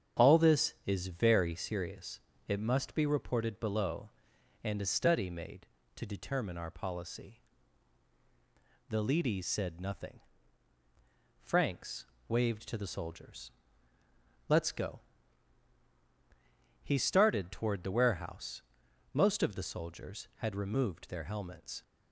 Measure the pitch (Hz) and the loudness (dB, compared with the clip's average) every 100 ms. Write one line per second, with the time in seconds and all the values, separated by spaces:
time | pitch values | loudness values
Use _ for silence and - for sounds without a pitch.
0 | _ - 123 160 160 156 - - - 98 | _ 6 8 10 8 6 2 -4 -2 -2
1 | 90 85 113 110 87 85 - 104 87 92 | -2 2 6 6 4 -2 -4 -4 -4 -8
2 | - - _ _ - 101 110 131 - - | -14 -16 _ _ -4 -2 0 0 0 -2
3 | 151 147 - 120 113 104 107 104 92 82 | 2 0 0 0 0 -2 -2 0 0 -2
4 | 107 _ _ _ _ _ 110 104 98 - | -10 _ _ _ _ _ -4 -2 -2 0
5 | 170 165 92 85 82 90 - _ _ - | 2 2 0 -4 -8 -12 -18 _ _ -10
6 | 104 101 - 135 101 87 82 - 95 90 | -6 -6 -4 -4 -4 -4 -8 -6 -6 -6
7 | 87 - - 113 _ _ _ _ _ _ | -8 -12 -16 -20 _ _ _ _ _ _
8 | _ _ _ _ _ _ _ _ _ 107 | _ _ _ _ _ _ _ _ _ 0
9 | 107 156 135 98 - - 90 82 95 98 | 2 2 2 -2 -2 -2 -2 -2 -6 -6
10 | 85 - - _ _ _ _ _ _ _ | -10 -14 -20 _ _ _ _ _ _ _
11 | _ _ _ _ - 180 135 90 - - | _ _ _ _ 0 2 2 -2 -12 -14
12 | - _ - 117 120 107 - 107 101 - | -16 _ -2 2 2 0 -6 -6 -4 -4
13 | 85 85 - - - _ _ _ _ _ | -6 -8 -16 -16 -18 _ _ _ _ _
14 | _ _ _ _ - 156 - - 87 - | _ _ _ _ 2 2 2 -4 -4 -6
15 | _ _ _ _ _ _ _ _ _ _ | _ _ _ _ _ _ _ _ _ _
16 | _ _ _ - _ _ _ _ - 139 | _ _ _ -20 _ _ _ _ -2 0
17 | - 185 214 123 90 - 110 101 92 107 | 4 6 6 4 -4 -2 -2 0 0 4
18 | 123 85 82 - - - _ _ _ _ | 4 2 -6 -10 -12 -12 _ _ _ _
19 | _ 131 202 - 143 98 - - 85 - | _ 2 2 2 -2 -2 -6 -6 -8 -8
20 | 82 95 - _ 113 98 98 123 117 80 | -12 -12 -16 _ -4 -2 -2 0 0 -2
21 | - 87 78 107 92 82 - - _ _ | -8 -8 -4 -6 -6 -12 -14 -14 _ _
22 | _ | _